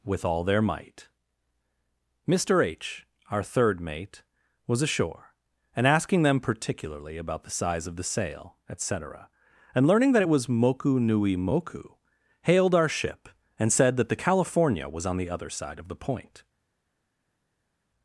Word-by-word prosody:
with 95 -2 -4
all 85 -1 -1
their 100 +3 +2
might. 105 -2 -5 1.2
Mister - - +3
H, - - -5 0.2
our 105 -1 -2
third 105 -1 +1
mate, 85 +3 -11 0.4
was 120 0 0
ashore, 155 -3 -2 0.4
and 120 - +1
asking 160 +5 +4
them 140 -2 +4
particularly 80 - -6
about 80 -2 -8
the - - -21
size 85 0 -3
of 85 - -10
the 90 - -9
sail, - - -5
et - - -12
cetera, - - -6 0.4
and 130 +3 +4
learning 245 +8 +6
that 220 -4 +6
it 185 - +2
was 145 -6 +2
"Moku 130 +2 +2
Nui 105 -4 +2
Moku," 90 0 -4 0.5
hailed 185 +2 +5
our 165 -2 +4
ship, - - -5 0.3
and 110 0 +2
said 130 -2 +5
that 120 - 0
the 110 - -1
California 170 - +1
was 80 +5 -8
on 90 -1 -2
the 90 -1 -5
other 85 - -7
side - - -9
of - - -18
the - - -11
point. - - -9
115 Hz, 155 wpm, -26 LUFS, 90-145 Hz, 1.2 s, learning